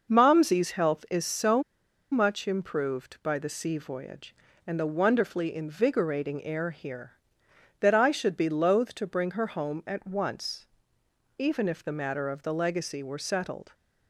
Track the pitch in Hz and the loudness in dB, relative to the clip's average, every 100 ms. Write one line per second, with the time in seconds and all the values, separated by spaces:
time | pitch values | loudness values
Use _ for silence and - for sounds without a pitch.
0 | _ 226 262 330 302 180 175 - 160 156 | _ 6 8 8 6 2 0 2 0 0
1 | - 180 - - 214 233 - _ _ _ | -2 -2 -2 -2 2 2 0 _ _ _
2 | _ 262 202 208 - 190 180 156 139 131 | _ 0 2 0 -4 -4 -2 -4 -2 -4
3 | - - 156 147 151 - 165 156 147 131 | -8 -8 -4 -4 -4 -6 -4 -6 -6 -12
4 | 135 - - _ _ _ - 165 156 156 | -12 -16 -18 _ _ _ -6 -4 -2 2
5 | 196 247 196 180 165 160 151 156 254 262 | 4 4 2 -2 -4 -6 -10 0 2 2
6 | 165 143 139 143 - 156 170 156 143 123 | 0 -2 -2 -4 -4 -4 -4 -6 -10 -10
7 | 120 _ _ _ _ _ _ _ 202 220 | -12 _ _ _ _ _ _ _ 4 6
8 | 262 294 208 165 160 151 170 208 247 - | 4 2 -2 0 0 2 4 4 0 -6
9 | 196 180 180 185 226 180 147 151 - 202 | -4 -2 -2 -2 -4 -4 -4 -6 -6 -10
10 | 196 196 165 - - - _ _ _ _ | -6 -4 -4 -4 -8 -10 _ _ _ _
11 | _ _ _ - 277 294 196 160 - 151 | _ _ _ -4 -2 0 -2 -2 -6 -6
12 | 139 139 139 139 156 156 170 175 160 143 | -4 -4 -4 -4 -4 -2 0 -2 -6 -8
13 | 135 143 - 190 180 - - _ _ _ | -8 -8 -4 -4 -4 -10 -14 _ _ _